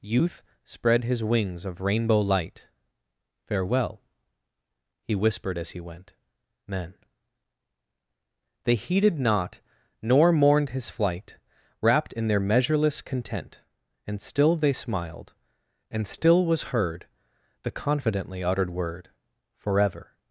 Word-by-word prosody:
Youth 125 Hz, +12 st, 0 dB, 0.2 s
spread 120 Hz, +1 st, +1 dB
his 120 Hz, -1 st, -1 dB
wings 105 Hz, -6 st, 0 dB
of 95 Hz, -3 st, -7 dB
rainbow 110 Hz, +3 st, +2 dB
light," 95 Hz, -4 st, -1 dB, 0.8 s
Farewell!" 105 Hz, +5 st, -1 dB, 1.0 s
he -, -, -3 dB
whispered 100 Hz, -3 st, 0 dB
as 85 Hz, 0 st, -5 dB
he 90 Hz, -, -10 dB
went; 85 Hz, +1 st, -14 dB, 0.5 s
men 95 Hz, -2 st, -6 dB, 1.7 s
They 120 Hz, 0 st, +3 dB
heeded 180 Hz, -, +2 dB
not 105 Hz, -8 st, 0 dB, 0.4 s
nor 135 Hz, +9 st, +6 dB
mourned 145 Hz, -2 st, +5 dB
his 125 Hz, -1 st, -5 dB
flight, 100 Hz, -4 st, -3 dB, 0.4 s
Wrapped -, -, +3 dB
in 115 Hz, -1 st, -3 dB
their 105 Hz, -2 st, +3 dB
measureless 140 Hz, +9 st, +2 dB
content; 125 Hz, -3 st, -7 dB, 0.5 s
And 105 Hz, 0 st, -5 dB
still 150 Hz, +9 st, +3 dB
they 150 Hz, -4 st, +2 dB
smiled, 95 Hz, -11 st, -4 dB, 0.6 s
and 110 Hz, -2 st, -3 dB
still 170 Hz, -, +4 dB
was 165 Hz, -1 st, +1 dB
heard 90 Hz, -8 st, -2 dB, 0.6 s
The -, -, -3 dB
confidently 100 Hz, -10 st, -2 dB
uttered 95 Hz, +1 st, 0 dB
word," 90 Hz, 0 st, -6 dB, 0.5 s
Forever 100 Hz, -2 st, -1 dB
110 Hz, 115 wpm, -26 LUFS, 95-130 Hz, 1.7 s, nor